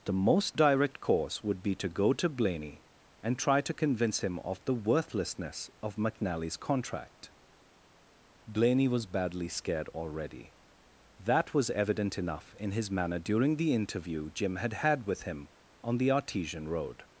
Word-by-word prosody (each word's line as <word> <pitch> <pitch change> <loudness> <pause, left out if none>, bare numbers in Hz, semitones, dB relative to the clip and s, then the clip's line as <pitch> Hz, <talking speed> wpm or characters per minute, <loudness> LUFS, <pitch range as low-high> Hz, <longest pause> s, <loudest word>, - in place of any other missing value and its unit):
The 100 - -1
most 105 - +4
direct 145 -2 +5
course - - +1
would 100 -3 -1
be 95 0 0
to 95 - -3
go 100 +6 +3
to 175 - +2
Blaney 90 - -2 0.4
and 120 +4 -1
try 140 +1 +4
to 165 - -3
convince 120 -9 +1
him 90 -3 -2
of 95 -1 -6
the 130 - +2
worthlessness 120 +7 -1
of 105 -2 -5
McNally's 95 -7 -2
contract. 135 -4 -4 1.2
Blaney 120 +5 +4
was 120 -2 +1
badly 90 -2 -3
scared - - -3
already: 80 -2 -8 0.6
that - - +2
was - - +3
evident 105 -1 0
enough 90 -3 -5
in 100 -1 -3
his 110 0 -2
manner 90 -3 -1
during 115 - +2
the 160 -4 +3
interview 85 -8 -3
Jim 95 +2 -2
had 115 +4 -2
had 150 -6 +3
with 100 - -2
him 70 -1 -8 0.3
on 120 +1 0
the 130 +1 +4
artesian 85 - -1
road. 85 +1 -5
105 Hz, 155 wpm, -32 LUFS, 90-125 Hz, 1.2 s, direct